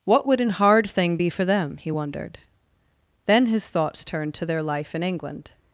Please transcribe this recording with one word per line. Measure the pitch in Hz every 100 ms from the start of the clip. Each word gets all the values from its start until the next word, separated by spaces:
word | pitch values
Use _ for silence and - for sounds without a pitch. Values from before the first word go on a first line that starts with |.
What | - 254
would | 269 254
an | 240
hard | 185 202 214 208
thing | - 175
be | 170 175
for | -
them, | 185 202 151 147
he | 160
wondered? | 156 147 - - - _ _ _ _ _ _ _ _ -
Then | 220 247
his | 220 -
thoughts | 175 156 -
turned | - 160 151
to | -
their | 170 160
life | 156 147 151
in | 165
England. | 180 175 143 147 - _ _